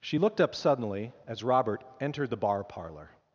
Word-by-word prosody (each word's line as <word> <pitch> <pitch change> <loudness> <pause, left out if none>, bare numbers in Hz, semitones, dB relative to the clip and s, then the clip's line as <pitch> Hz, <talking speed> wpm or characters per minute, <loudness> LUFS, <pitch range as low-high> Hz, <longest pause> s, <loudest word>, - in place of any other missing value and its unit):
She 155 - -1
looked 215 +6 +3
up - - +4
suddenly 110 -4 0 0.2
as 115 -1 -8
Robert 130 -2 +2 0.2
entered 140 -2 -3
the 120 - -2
bar 100 -2 0
parlor. 80 -6 -14
115 Hz, 180 wpm, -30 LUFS, 100-135 Hz, 0.2 s, up